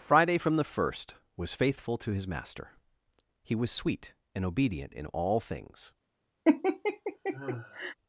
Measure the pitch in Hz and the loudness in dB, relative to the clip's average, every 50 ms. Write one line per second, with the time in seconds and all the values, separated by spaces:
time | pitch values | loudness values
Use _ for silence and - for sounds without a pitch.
0 | - - 147 156 170 170 175 170 - 160 156 156 147 - - - 85 67 - - | 4 8 8 8 8 6 4 2 4 4 4 4 2 0 2 0 0 0 0 -4
1 | - - - - _ _ _ - 87 87 - - 131 139 135 - - - 117 113 | -12 -14 -16 -20 _ _ _ -6 -4 -4 0 2 2 2 2 0 -4 -4 -4 -2
2 | - 110 101 98 95 95 85 65 - - - - - - - - _ _ _ _ | -2 -2 -2 -2 -2 -2 -4 -4 -6 -8 -10 -10 -12 -14 -18 -20 _ _ _ _
3 | _ _ _ _ _ _ _ _ _ - 120 110 120 113 - - - 165 104 - | _ _ _ _ _ _ _ _ _ -2 0 0 0 -2 -2 -2 -2 -2 -2 -2
4 | - - - _ _ _ _ 95 95 92 85 123 139 123 92 71 69 - - 62 | -8 -20 -20 _ _ _ _ -2 -2 0 2 2 2 2 0 -2 -6 -8 -10 -10
5 | 73 - - 78 87 92 214 - - - - 65 - - - - - - _ _ | -10 -6 -4 -2 0 2 2 0 0 -2 -8 -8 -8 -14 -16 -16 -18 -18 _ _
6 | _ _ _ _ _ _ _ _ _ 320 - - - 381 - - _ 415 403 - | _ _ _ _ _ _ _ _ _ 4 4 4 0 -2 -4 -2 _ -6 -6 -4
7 | _ 403 - _ _ 392 - 131 139 135 123 117 113 - - - - - - _ | _ -10 -10 _ _ -8 -6 -6 -6 -6 -6 -6 -8 -12 -12 -10 -10 -10 -10 _
8 | _ | _